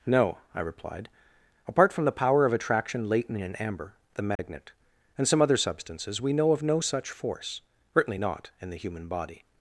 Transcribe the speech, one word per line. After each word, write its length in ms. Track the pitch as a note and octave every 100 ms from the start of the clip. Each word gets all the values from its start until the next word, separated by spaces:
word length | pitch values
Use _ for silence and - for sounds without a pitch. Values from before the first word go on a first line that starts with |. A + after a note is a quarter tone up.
| -
No," 320 | B2+ G2+ - _
I 60 | -
replied," 480 | E2 - D#2+ E2 A2+ _ _ _ _ _ -
apart 260 | C#3 F#3+
from 120 | -
the 120 | D3 -
power 260 | C3 C#3+ C3+
of 60 |
attraction 540 | A2+ - A2+ - A#2+ G#2+
latent 320 | A2+ - A2
in 160 | F#2 G2
amber, 360 | A2 F#2 D2+ _ _
the 80 | -
magnet, 480 | G2+ G2+ F2 D2 - _ _ _ _
and 120 | - C#3
some 160 | D#3
other 140 | D3 C3
substances, 640 | - D#2+ - E2 - G#2
we 140 | C3+
know 200 | D3 D#3
of 100 | D3+
no 180 | D3+ D#3+
such 320 | - C3+ -
force; 480 | - B2 - - - _ _ _
certainly 240 | F3+ D3
not 360 | G2 G2+ E2 - _
in 80 | F#2
the 80 | E2+
human 300 | F#2 E2+ E2+
body." 400 | F2+ D#2+ E2 _ _